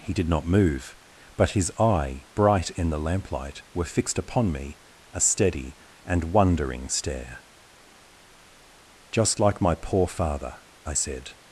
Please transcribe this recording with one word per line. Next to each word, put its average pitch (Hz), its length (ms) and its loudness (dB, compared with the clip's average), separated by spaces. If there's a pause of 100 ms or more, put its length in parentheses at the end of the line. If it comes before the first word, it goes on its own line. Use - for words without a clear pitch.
He 92 120 -8
did 85 160 0
not 80 180 2
move, 85 500 2 (400)
but - 140 2
his 92 280 0
eye, 76 460 0 (100)
bright 104 360 2
in 82 200 -2
the 76 80 -2
lamplight, 76 640 -6 (120)
were 87 100 -2
fixed - 340 -2
upon 113 320 -2
me 71 280 -8 (340)
a - 80 -8
steady 76 560 0 (280)
and 85 280 0
wondering 76 560 2
stare. 64 560 -8 (1700)
"Just - 260 2
like 101 220 2
my 87 140 4
poor 92 340 0
father," 73 520 -4 (260)
I 73 80 -6
said. 67 400 -6 (200)